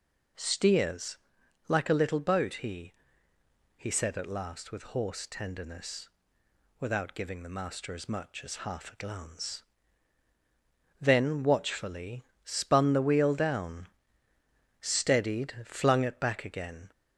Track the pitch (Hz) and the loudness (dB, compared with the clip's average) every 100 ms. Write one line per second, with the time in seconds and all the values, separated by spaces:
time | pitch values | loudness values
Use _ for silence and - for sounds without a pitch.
0 | _ _ _ - - - 196 185 90 87 | _ _ _ -10 -6 4 6 6 2 -4
1 | - - _ _ _ _ - 160 - 151 | -12 -14 _ _ _ _ 0 0 4 4
2 | 151 151 147 185 110 - 117 90 85 _ | 4 2 2 2 0 -4 -6 -8 -12 _
3 | _ _ _ _ _ _ _ _ 117 - | _ _ _ _ _ _ _ _ -4 0
4 | 107 95 90 98 87 85 - 101 - 131 | -2 -2 -6 -6 -6 -10 -12 -12 -6 -4
5 | 104 - - - 101 92 82 85 - - | -4 -6 -12 -8 -8 -8 -10 -10 -12 -12
6 | - _ _ _ _ _ _ _ 123 107 | -14 _ _ _ _ _ _ _ -2 -2
7 | 92 - 92 90 87 95 90 - - 87 | -2 -8 -8 -8 -8 -6 -6 -8 -10 -10
8 | - 107 - - - - 107 85 - - | -6 -6 -6 -14 -12 -8 -8 -8 -12 -10
9 | 101 101 80 82 - - _ _ _ _ | -8 -8 -12 -10 -10 -10 _ _ _ _
10 | _ _ _ _ _ _ _ _ _ _ | _ _ _ _ _ _ _ _ _ _
11 | 139 127 135 151 135 139 - - 98 87 | 6 6 6 2 4 4 2 -6 -8 -8
12 | 90 123 _ _ - - - 139 143 139 | -8 -10 _ _ -8 -6 4 6 6 4
13 | 135 147 143 143 160 123 87 85 90 _ | 4 4 4 2 0 0 -4 -8 -14 _
14 | _ _ _ _ _ _ _ _ - - | _ _ _ _ _ _ _ _ -4 -2
15 | - 127 107 110 135 120 113 - 139 131 | 4 4 2 -4 -6 -10 -14 2 4 6
16 | 127 - 123 110 - - 87 82 95 _ | 2 0 -4 -2 -8 -8 -10 -10 -16 _
17 | _ | _